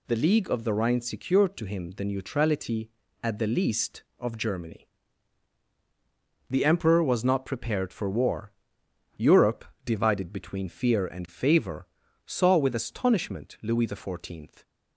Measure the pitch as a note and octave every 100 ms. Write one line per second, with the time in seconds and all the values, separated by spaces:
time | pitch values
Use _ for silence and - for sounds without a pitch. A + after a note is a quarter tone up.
0 | - A2+ D#3 A3 F#3 A#2 A2+ G#2 A#2 B2
1 | - - - F#3 F#3+ - G2 G2 F2 G2+
2 | G2+ G2 - C#3+ D#3 D3+ - A2 A2 _
3 | _ _ A#2 G#2+ G#2+ C3 F3 G#2+ - -
4 | _ _ B2 A2+ A2+ F#2 E2 - _ _
5 | _ _ _ _ _ _ _ _ _ _
6 | _ _ _ _ _ C3 C#3+ E3+ D#3+ E3
7 | D#3 A#2+ B2 C3 - A#2+ A2 G2+ F#2+ -
8 | G2 G#2+ B2 D#2+ - _ _ _ _ _
9 | _ - A#2+ F#3 A2 A#2 - _ - G#2+
10 | A2+ G2+ F2+ G2+ - G2 F#2+ - B2 A2
11 | F#2 F2+ F2 - C3+ D#3+ G#2 D#2 - _
12 | _ _ - - F3+ F3+ C3+ A#2+ - -
13 | B3 A3 - E2 - - G#2+ A#2 A2+ G2+
14 | - F2 - E2 D2+ - _ _ _